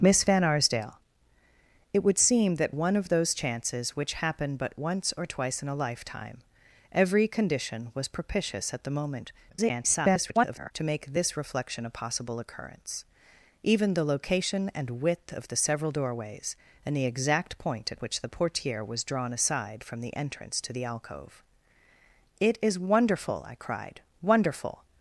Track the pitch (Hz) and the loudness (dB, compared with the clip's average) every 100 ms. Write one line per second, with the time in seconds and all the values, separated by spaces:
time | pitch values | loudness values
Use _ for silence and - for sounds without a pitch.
0 | 180 196 - 190 170 147 - 117 107 - | 8 8 6 4 4 4 2 0 -4 -14
1 | _ _ _ _ _ _ _ _ _ 202 | _ _ _ _ _ _ _ _ _ 2
2 | 196 190 - 247 202 160 156 139 170 202 | 4 4 4 6 4 4 0 2 2 2
3 | 180 165 165 - 139 117 - 123 120 - | 2 2 2 0 -2 -2 -4 -4 -4 -4
4 | 143 - 160 - 143 139 131 - 156 190 | -4 -2 -2 -2 -4 -2 -4 -4 -4 -2
5 | - - 170 - 131 - 143 143 131 123 | -4 -4 -6 -4 -4 -4 -4 -4 -4 -6
6 | - - 107 120 _ _ _ _ _ - | -10 -12 -12 -16 _ _ _ _ _ 2
7 | 190 208 214 - 202 139 - 113 117 135 | 4 4 2 2 2 0 -2 -8 -6 -6
8 | 135 - - 202 - 101 - 127 135 143 | -6 -6 -2 -2 -2 -6 -6 -6 -4 -4
9 | 147 131 107 - - - 226 240 - - | -4 -6 -10 -18 -16 0 0 2 0 4
10 | 160 185 - 226 240 - - - 156 151 | 4 4 2 2 2 0 -12 -4 -2 -2
11 | - 151 175 - 143 131 - - 117 - | 0 0 0 -2 -4 -4 -4 -6 -8 -6
12 | 113 - 120 117 117 - - - - - | -6 -6 -4 -6 -8 -12 -14 -14 -12 -12
13 | - _ - - _ _ 208 214 208 170 | -12 _ -20 -20 _ _ 2 4 4 2
14 | 147 143 - 185 - 196 196 - 127 120 | 2 0 0 0 0 -2 -4 -4 -6 0
15 | 160 170 - - - - - 151 156 147 | 0 0 -6 -12 -4 -2 0 0 0 0
16 | 131 117 107 101 - - - _ - 143 | -2 -4 -8 -10 -10 -12 -20 _ -2 0
17 | 131 120 135 151 - - 170 113 - - | 0 0 2 2 2 -4 -4 -4 -6 -8
18 | 117 - 117 - 170 - 143 110 107 117 | -6 -6 -8 0 0 0 -4 -4 -4 -6
19 | - 135 123 120 - 143 104 110 - 117 | -4 -2 -2 0 0 0 -4 -10 -10 -8
20 | 120 - 147 - - - - 123 120 117 | -6 -4 -6 -6 -8 -8 -6 -6 -4 -6
21 | - 73 69 - _ _ _ _ _ _ | -10 -12 -14 -20 _ _ _ _ _ _
22 | _ _ _ _ 214 226 220 180 185 214 | _ _ _ _ 2 4 0 0 4 4
23 | 240 180 - 87 - - - 104 107 - | 6 2 0 -4 -6 -12 -6 -6 -8 -16
24 | _ _ 175 220 170 - - - _ _ | _ _ 4 4 4 0 -8 -8 _ _